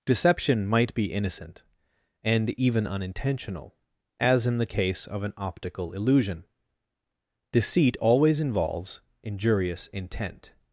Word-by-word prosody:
Deception 135 Hz, -, +3 dB
might 115 Hz, +3 st, +2 dB
be 105 Hz, -4 st, -1 dB
innocent, 100 Hz, -3 st, -5 dB, 0.6 s
and 110 Hz, 0 st, +2 dB
even 120 Hz, -4 st, +1 dB
unintentional, 100 Hz, -, -5 dB, 0.4 s
as 125 Hz, -1 st, +4 dB
in 120 Hz, -1 st, +1 dB
the 115 Hz, -, +1 dB
case 95 Hz, -3 st, -2 dB
of 105 Hz, -1 st, -7 dB
an 105 Hz, 0 st, -5 dB
optical 90 Hz, -2 st, -7 dB
illusion; 100 Hz, -4 st, +2 dB, 1.1 s
deceit 125 Hz, -, +3 dB
always 145 Hz, +7 st, +5 dB
involves 100 Hz, -, -3 dB, 0.2 s
injurious 100 Hz, -5 st, -1 dB
intent. 95 Hz, -2 st, -9 dB
110 Hz, 110 wpm, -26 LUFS, 95-125 Hz, 1.1 s, always